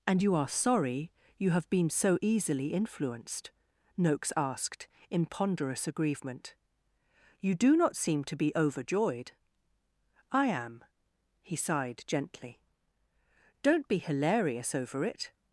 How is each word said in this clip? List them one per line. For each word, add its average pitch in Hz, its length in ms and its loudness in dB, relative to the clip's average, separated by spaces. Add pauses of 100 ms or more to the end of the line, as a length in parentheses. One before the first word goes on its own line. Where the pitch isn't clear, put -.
'And 190 160 4
you 202 140 4
are 147 140 0
sorry 156 600 0 (260)
you 190 140 0
have 170 180 0
been 175 200 2
so 185 320 2
easily 160 520 0
influenced?' 147 800 -4 (460)
Noakes 165 400 2
asked - 500 -4 (220)
in 170 160 2
ponderous 160 640 -2
aggrievement. 143 680 -4 (840)
'You 190 160 0
do 262 220 6
not 339 200 4
seem 147 280 0
to - 100 -6
be 151 200 0
overjoyed.' 156 760 0 (1000)
'I 277 160 4
am,' 120 380 -4 (560)
he - 140 -6
sighed 135 520 -2
gently. - 540 -6 (1040)
'Don't 302 240 4
be 185 120 2
hilarious 147 760 0
over 135 300 -2
it.' - 260 -8 (220)